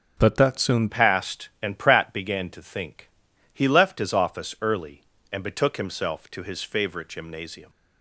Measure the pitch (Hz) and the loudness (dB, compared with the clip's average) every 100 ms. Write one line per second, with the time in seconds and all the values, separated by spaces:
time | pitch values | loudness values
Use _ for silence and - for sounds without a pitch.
0 | _ _ 113 - 135 - - 120 107 - | _ _ 2 6 2 2 0 0 0 4
1 | 110 95 - - - _ 104 98 143 120 | 4 4 -2 -14 -16 _ -8 0 6 6
2 | - 104 95 98 90 90 - 107 82 - | 4 -6 -4 -4 -6 -12 -12 -10 -10 -14
3 | _ _ _ _ _ - 139 147 190 - | _ _ _ _ _ -2 4 4 4 -2
4 | 101 104 87 - 80 - 110 104 78 71 | -2 0 0 -4 -12 -6 -4 -4 -6 -18
5 | _ _ _ 98 95 - 143 - 98 - | _ _ _ -10 -8 -2 -2 -2 -8 -6
6 | 90 78 _ - 87 87 - 107 98 85 | -6 -6 _ -14 -12 -12 -6 -4 -4 -6
7 | 80 - 82 80 82 - 76 _ _ _ | -12 -14 -12 -12 -14 -16 -20 _ _ _